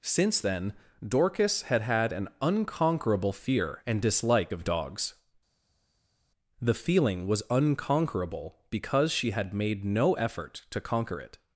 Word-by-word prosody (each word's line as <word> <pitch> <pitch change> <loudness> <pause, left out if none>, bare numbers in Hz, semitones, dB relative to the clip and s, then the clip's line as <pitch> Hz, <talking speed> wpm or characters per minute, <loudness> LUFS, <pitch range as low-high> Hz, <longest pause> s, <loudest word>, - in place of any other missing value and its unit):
Since 210 +5 +3
then 95 +1 -2 0.3
Dorcas 205 - +2
had 120 -3 +1
had 115 -1 +1
an 95 +1 -5
unconquerable 160 - +1
fear 125 +5 -2
and 110 -4 -1
dislike 115 -3 +3
of 85 - -6
dogs. - - -3 1.5
The 120 -1 +2
feeling 125 - +1
was 105 +1 +1
unconquerable 140 - 0
because 135 +7 +1
she 120 -6 +1
had 100 -2 -4
made 105 0 -2
no 115 - +3
effort 115 0 -5
to - - -4
conquer 115 0 -3
it. - - -17
115 Hz, 130 wpm, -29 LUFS, 100-150 Hz, 1.5 s, Since